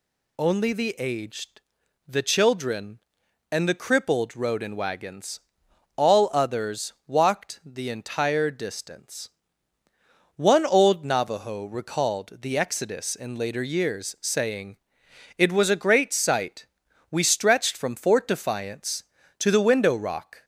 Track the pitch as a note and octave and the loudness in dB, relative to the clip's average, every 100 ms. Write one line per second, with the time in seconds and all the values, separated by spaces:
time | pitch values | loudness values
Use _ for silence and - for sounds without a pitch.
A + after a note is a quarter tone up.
0 | _ _ _ - D#3+ G3 A3+ G#3+ A3+ - | _ _ _ -2 0 2 0 -2 -4 -4
1 | C3 A#2 G#2+ - - _ _ _ _ _ | -4 -4 -8 -12 -16 _ _ _ _ _
2 | - C3+ C#3 - G#3+ G3+ C3 G#2+ G2+ A2 | -4 -4 0 4 4 4 -4 -4 -8 -16
3 | _ _ _ _ _ D#3 F3 F3+ - C4 | _ _ _ _ _ 0 0 -2 2 2
4 | C4 C3 A2+ A#2 A#2+ A2+ G#2+ G#2 G2 F#2+ | 2 -2 -2 -2 -2 -2 -4 -6 -6 -6
5 | F#2+ G2 - - _ _ _ _ _ - | -10 -12 -12 -14 _ _ _ _ _ 2
6 | D3+ G#3 G#3 D3 C3 B2 G#2+ G#2+ - _ | 6 6 4 0 0 -2 -6 -8 -12 _
7 | - C#3+ E3+ G3+ - - D3 B2+ B2+ A2+ | -2 2 2 0 -10 -18 -16 -10 -8 -8
8 | - - D3 D3+ D3+ B2+ G#2+ - - D2+ | -8 -2 0 0 -2 -4 -10 -10 -16 -20
9 | _ - - _ _ _ _ _ _ _ | _ -18 -18 _ _ _ _ _ _ _
10 | _ _ _ - D#3+ D4 D#4+ F#3+ G3 F#3 | _ _ _ 0 4 4 6 6 6 4
11 | C#3 C3 A#2 G#2 A#2 G#2 G2+ A2+ - - | 0 -2 -2 -6 -8 -10 -8 -10 -6 -2
12 | C3 G2+ F#2+ A#2+ C3 C3 F3+ - A2+ F#2+ | 0 -2 -8 -12 -4 -2 -2 -4 -6 -8
13 | - - B2 A#2+ A#2 A#2 C3 E3 E3+ G2 | -8 -8 -10 -6 -4 -4 -4 -2 -2 -4
14 | G2 - - - A#2 G#2 G2 G2+ _ _ | -10 -8 -4 -2 -2 -6 -12 -18 _ _
15 | _ - - - F3+ F#3+ F#3+ F#3+ F#3+ A#3+ | _ -20 -20 0 2 4 2 2 2 2
16 | C#4 - - B2 F#2+ - - _ _ _ | 2 -2 0 0 -4 -10 -20 _ _ _
17 | _ E3 F3 - G#3 A#3+ - - B2+ A#2+ | _ 0 2 4 4 4 2 -4 -6 -2
18 | F3+ A#3 B3 F3+ - G#2+ G2 G#2 - - | 4 4 2 -4 -2 -4 -6 -10 -8 -8
19 | _ _ _ _ G3+ G#3 G#3 C4 G3 A#2 | _ _ _ _ 2 4 4 4 4 0
20 | G#2 E2 - - | -4 -6 -10 -20